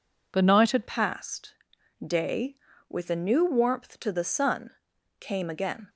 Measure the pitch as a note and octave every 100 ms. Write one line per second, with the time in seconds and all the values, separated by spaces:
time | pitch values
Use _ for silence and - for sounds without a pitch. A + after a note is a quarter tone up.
0 | _ _ _ F#3+ F#3 G3+ A3+ B3 - -
1 | G3+ - - - - _ _ _ _ _
2 | D#3 E3+ D#3 E3+ C4 - _ _ _ F3+
3 | E3+ E3+ F3 C#4 F4+ B3 A#3+ - - -
4 | A3+ F3 F3 - C#4 - - _ _ _
5 | _ _ - G3 E3+ D#3+ F#3+ - G3+